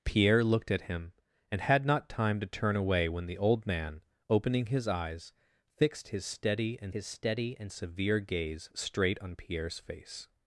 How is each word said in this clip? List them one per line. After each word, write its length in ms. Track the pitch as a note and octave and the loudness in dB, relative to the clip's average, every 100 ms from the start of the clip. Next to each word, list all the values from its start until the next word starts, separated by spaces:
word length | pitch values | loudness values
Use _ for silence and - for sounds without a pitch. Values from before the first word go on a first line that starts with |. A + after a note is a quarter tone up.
Pierre 400 | - G#2+ G2+ A2+ | 2 4 6 6
looked 280 | A2+ A2+ - | 4 2 2
at 120 | F#2+ | -4
him 300 | - F2 E2+ _ _ _ _ | -2 -6 -6 _ _ _ _
and 100 | G2 | -2
had 240 | - C#3 | 4 4
not 240 | C#3 D3 - | 4 0 0
time 300 | - G#2+ G#2 | 0 0 0
to 60 | |
turn 300 | G2+ - G#2+ | -4 -2 0
away 340 | G#2 F#2+ F2+ E2 | 2 2 2 2
when 160 | E2+ | -2
the 120 | F2 F2+ | -6 0
old 280 | G2+ A#2 | 2 2
man, 380 | G#2 E2+ D#2 D#2 _ _ - | 2 -2 -4 -8 _ _ 0
opening 380 | G#2+ B2+ B2+ A2 | 2 2 -2 0
his 200 | C3+ A2 | -2 0
eyes, 460 | F2+ E2 E2 - _ _ _ _ _ | -2 -4 -8 -14 _ _ _ _ _
fixed 320 | D3+ - - | 2 2 -8
his 160 | G2+ | -6
steady 540 | - - G#2+ G#2 A2+ A#2+ | -6 -4 -2 0 -2 -4
and 120 | G2+ | -6
his 160 | G#2 - | -6 -8
steady 520 | - A2+ A2 A#2 B2+ | -6 -4 -2 -4 -6
and 120 | G2+ | -12
severe 500 | - F2 E2+ G2 G#2+ | -8 -8 -2 2 2
gaze 500 | G2+ F2 D#2+ D#2+ - | 0 -2 -2 -6 -10
straight 460 | - - - F#2 G2+ | -10 -6 0 2 0
on 160 | F#2 F2 | -6 -12
Pierre's 440 | - E2 E2 - | -6 -4 -4 -8
face. 480 | - - - - - _ | -12 -12 -12 -18 -18 _